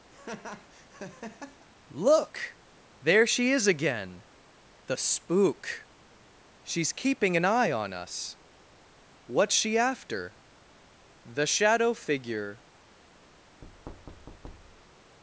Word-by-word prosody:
"Look! 315 Hz, -, +1 dB, 0.4 s
There 225 Hz, +2 st, +6 dB
she 245 Hz, +3 st, +2 dB
is 275 Hz, -6 st, +3 dB
again. 120 Hz, -, -1 dB, 0.6 s
The -, -, -3 dB
spook! 190 Hz, +3 st, 0 dB, 0.7 s
She's 165 Hz, -3 st, -2 dB
keeping 210 Hz, -10 st, 0 dB
an 175 Hz, -, +1 dB
eye 230 Hz, +4 st, +3 dB
on 105 Hz, -4 st, -4 dB
us. 90 Hz, -1 st, -8 dB, 0.9 s
What's 195 Hz, -, +2 dB
she 220 Hz, +1 st, +2 dB
after?" 235 Hz, -, -3 dB, 0.9 s
The 145 Hz, +5 st, -3 dB
shadow 230 Hz, +7 st, +3 dB
figure 120 Hz, -, -6 dB
195 Hz, 75 wpm, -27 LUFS, -, 0.9 s, There